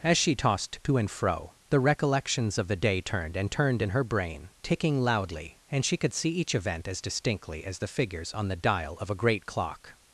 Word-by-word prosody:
As 170 0 +6
she - - +5
tossed - - 0
to 140 - +3
and 105 -5 +1
fro - - -2 0.2
the 145 - +6
recollections 135 -5 +2
of 110 -5 -1
the 105 - 0
day 95 0 +2
turned 90 -5 -4
and 100 +1 -2
turned 135 -5 +2
in 110 - +1
her 135 +5 +2
brain, 90 - -3
ticking 165 -5 +1
loudly, 95 -9 -1
and 135 -2 +1
she 175 - +3
could - - 0
see 160 - +1
each 165 -3 -1
event 90 -7 -2
as 95 -1 -4
distinctly 80 +1 -3
as 95 -2 -7
the 105 - -4
figures 95 - -3
on 105 -2 -3
the 95 - -3
dial 85 -4 0
of 105 -2 -7
a - - 0
great 110 -1 +2
clock. - - -6
105 Hz, 220 wpm, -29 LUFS, 90-135 Hz, 0.2 s, As